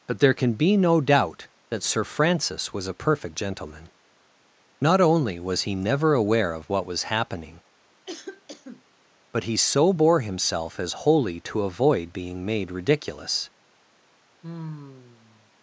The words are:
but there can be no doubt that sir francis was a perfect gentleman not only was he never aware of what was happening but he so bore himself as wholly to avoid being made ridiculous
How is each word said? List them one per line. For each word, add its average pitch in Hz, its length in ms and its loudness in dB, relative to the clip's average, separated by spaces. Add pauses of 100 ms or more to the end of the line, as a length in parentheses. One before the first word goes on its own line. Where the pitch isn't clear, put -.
but 110 120 -4
there 135 140 6
can 123 200 2
be 165 240 4
no 170 240 4
doubt 123 460 2 (220)
that 107 140 -4
sir - 200 0
francis 156 720 0
was 95 120 -6
a 92 80 -6
perfect 92 420 -2
gentleman 82 540 -8 (880)
not 180 220 4
only 156 380 4
was 90 240 -2
he 104 100 -2
never 131 400 0
aware 107 400 2
of 82 160 -10
what 98 160 -2
was 90 180 -6
happening 85 580 -4 (1700)
but 113 120 -2
he 113 120 -4
so 160 380 2
bore 160 300 4
himself 92 580 -4
as 90 140 -4
wholly 123 480 2
to - 200 -4
avoid 98 520 0
being 90 320 -8
made 101 260 -4
ridiculous 90 800 -2 (2000)